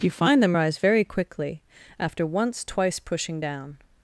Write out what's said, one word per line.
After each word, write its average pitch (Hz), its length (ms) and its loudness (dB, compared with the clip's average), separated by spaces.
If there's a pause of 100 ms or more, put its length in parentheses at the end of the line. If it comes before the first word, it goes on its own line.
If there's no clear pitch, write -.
You 180 60 2
find 254 320 4
them 180 160 4
rise 160 220 2
very 214 260 4
quickly, 156 580 -6 (380)
after 165 280 -2
once 214 360 -2
twice 185 360 -2
pushing 160 420 -6
down. 143 380 -8 (260)